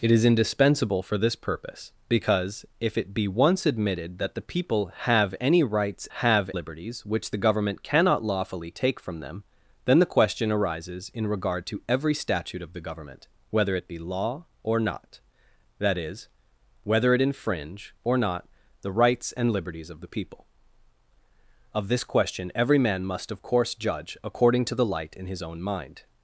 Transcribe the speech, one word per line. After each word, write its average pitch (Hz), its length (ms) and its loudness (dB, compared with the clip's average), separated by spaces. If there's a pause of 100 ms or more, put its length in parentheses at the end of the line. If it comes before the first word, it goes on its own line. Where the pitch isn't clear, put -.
It 113 100 4
is 113 140 6
indispensable 113 760 4
for 107 160 -2
this 113 160 2
purpose, - 560 -8 (180)
because, 101 560 0 (140)
if 113 180 -2
it 101 160 -4
be 104 140 0
once 135 400 2
admitted 95 500 -2
that 95 160 -4
the 110 80 -6
people 110 500 -2 (100)
have 107 380 2
any 160 220 4
rights 104 560 -2
have 107 340 2
liberties 85 560 -8
which 110 240 -2
the - 60 -4
government 104 480 0
cannot 156 400 2
lawfully 95 480 -4
take 131 260 -2
from 82 220 -8
them, 78 240 -10 (400)
then 143 160 6
the 175 120 2
question 110 380 2
arises 90 640 -4
in 107 140 -4
regard 92 380 -2
to - 220 -8
every 139 240 0
statute 90 480 -4
of 85 120 -12
the 90 80 -10
government, 80 480 -12 (220)
whether 98 260 2
it 90 120 -4
be 85 120 -10
law, 98 460 -6 (180)
or 113 160 0
not; - 400 -4 (580)
that 98 220 0
is, 85 280 -8 (580)
whether 113 280 4
it 123 80 4
infringe, 98 720 -2 (100)
or 123 140 0
not, 95 280 0 (360)
the 98 100 -4
rights 120 420 2
and 120 180 0
liberties 82 400 -4
of 80 100 -12
the 87 60 -12
people. - 400 -8 (1300)
Of 101 120 0
this 120 160 0
question 95 520 -2
every 123 240 4
man 98 260 2
must 92 260 -6
of 104 120 -8
course 120 320 2
judge 82 480 -4
according 120 420 2
to 120 100 -4
the 120 120 2
light 80 280 -4
in 92 120 -10
his 92 160 -8
own 82 180 -8
mind. 90 440 -6 (180)